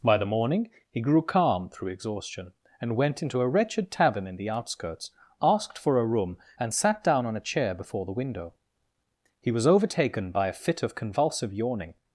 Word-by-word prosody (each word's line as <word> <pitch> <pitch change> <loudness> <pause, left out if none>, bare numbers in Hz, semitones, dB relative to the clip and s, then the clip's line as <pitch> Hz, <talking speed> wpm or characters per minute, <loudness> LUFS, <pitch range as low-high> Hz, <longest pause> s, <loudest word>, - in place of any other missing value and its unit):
By 110 -3 +7
the 105 - -1
morning 115 - 0 0.2
he - - -4
grew 145 +7 +5
calm 160 - +2
through 95 - -8
exhaustion, 95 -1 -8 0.3
and 120 -2 -3
went 145 +5 +1
into 130 -6 -2
a 125 - +3
wretched 215 - +1
tavern 100 -3 +3
in 95 - -10
the 100 +3 -6
outskirts, 110 -7 -6 0.3
asked 210 0 +3
for 140 -4 +3
a 115 - +2
room 95 -6 -1 0.2
and 115 -3 -3
sat 215 - +3
down 135 -8 +3
on 110 -1 -3
a - - -4
chair - - -1
before 95 - -7
the 95 - -7
window. 105 -8 -6 0.9
He 120 - -1
was 115 +3 +1
overtaken 165 - +4
by 95 +1 +1
a 95 - -4
fit 170 -1 -2
of - - -2
convulsive 120 +1 -1
yawning. 105 -6 -4
115 Hz, 195 wpm, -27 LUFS, 100-155 Hz, 0.9 s, By